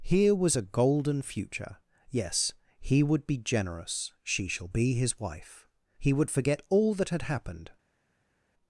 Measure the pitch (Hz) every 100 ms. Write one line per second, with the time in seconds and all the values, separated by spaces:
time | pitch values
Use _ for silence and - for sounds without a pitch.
0 | - 180 202 202 180 135 95 117 127 147
1 | 143 143 - - 95 - 104 101 _ _
2 | - 127 95 - - - _ _ - 135
3 | 147 156 - 135 - 113 92 82 85 -
4 | - _ - - 92 - 92 113 123 120
5 | 123 - 104 78 - - _ _ _ _
6 | 139 139 151 - 131 147 _ 190 220 196
7 | 190 165 127 135 - 82 82 _ _ _
8 | _ _ _ _ _ _